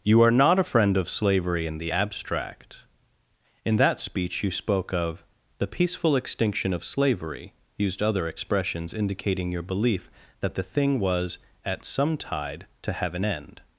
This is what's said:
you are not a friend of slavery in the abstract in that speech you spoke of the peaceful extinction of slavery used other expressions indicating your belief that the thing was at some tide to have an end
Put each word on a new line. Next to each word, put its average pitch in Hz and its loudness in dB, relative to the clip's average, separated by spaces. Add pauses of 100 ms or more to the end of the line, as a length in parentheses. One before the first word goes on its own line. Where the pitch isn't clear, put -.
you 110 8
are 117 8
not 139 6
a 190 2
friend 101 4
of 92 0
slavery 90 2
in 80 -4
the 80 -4
abstract 82 -4 (840)
in 110 2
that 143 2
speech - -4
you 95 0
spoke - -2
of 85 -2 (340)
the 104 -2
peaceful 165 0
extinction 107 -2
of 87 -4
slavery 90 -2 (220)
used 98 -2
other 98 0
expressions 85 -2
indicating 98 -2
your 87 -4
belief 98 -2 (340)
that 98 -2
the 92 -2
thing 139 0
was 90 0 (260)
at 95 -6
some 151 0
tide 76 -6 (140)
to - -4
have 87 -4
an 90 -2
end 87 -6 (180)